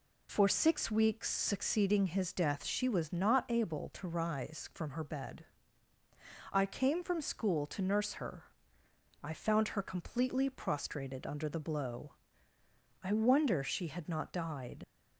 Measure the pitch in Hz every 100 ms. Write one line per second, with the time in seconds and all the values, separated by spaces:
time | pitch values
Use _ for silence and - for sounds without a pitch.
0 | _ _ - - 196 - 320 - - 214
1 | 220 214 - - - 196 - 220 196 202
2 | 190 185 185 - 156 143 - - 254 202
3 | 156 170 196 247 - 233 196 151 160 -
4 | 180 165 170 143 123 - - - 151 139
5 | 151 147 120 - - _ _ _ _ _
6 | _ _ - - - 190 196 - 262 339
7 | 349 339 - - 214 160 147 - 190 208
8 | 202 - 127 165 - _ _ _ _ _
9 | _ _ 151 160 - 214 214 - - 185
10 | - 233 254 262 269 - - 147 - 147
11 | 135 135 - 147 151 160 151 151 131 120
12 | 139 - _ _ _ _ _ _ _ _
13 | 185 214 220 277 294 160 131 - 131 170
14 | 160 160 147 180 165 143 123 131 - _
15 | _